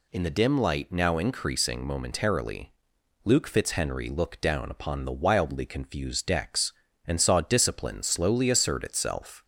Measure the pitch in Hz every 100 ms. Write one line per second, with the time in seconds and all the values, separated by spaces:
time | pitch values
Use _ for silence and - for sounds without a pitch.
0 | _ 98 85 76 120 143 101 73 67 90
1 | 87 82 104 - 76 64 - 60 67 69
2 | 62 - 107 82 57 50 - _ _ _
3 | _ _ 98 135 - 110 - - 76 65
4 | 60 71 85 - 82 73 57 - - 71
5 | 65 65 87 107 76 67 64 71 65 71
6 | 67 62 - 85 - - - _ _ _
7 | - 82 - 90 76 123 - - 62 50
8 | - - 87 120 127 127 - 65 - -
9 | - 50 - -